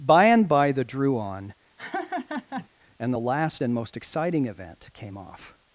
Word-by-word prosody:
By 160 +7 +8
and 225 -2 +7
by 145 -2 +4
the 135 -1 -1
drew 135 +3 -1
on, 100 -1 -10 1.5
and 120 +2 -2
the 120 - -2
last 145 +5 -2
and 120 -3 0
most 115 -1 -6
exciting 155 +4 -2
event 95 -6 -13
came 100 -3 -15
off. 95 -3 -18
125 Hz, 155 wpm, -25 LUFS, 105-150 Hz, 1.5 s, By